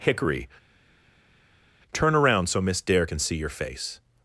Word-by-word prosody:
Hickory, - - 0 1.5
turn 155 0 +3
around 125 -12 +5
so 95 - +1
Miss 95 -1 -1
Dare 90 -3 +3
can 80 -2 -5
see 80 +3 0
your 80 -2 -5
face. - - -8
95 Hz, 140 wpm, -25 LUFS, 85-110 Hz, 1.5 s, around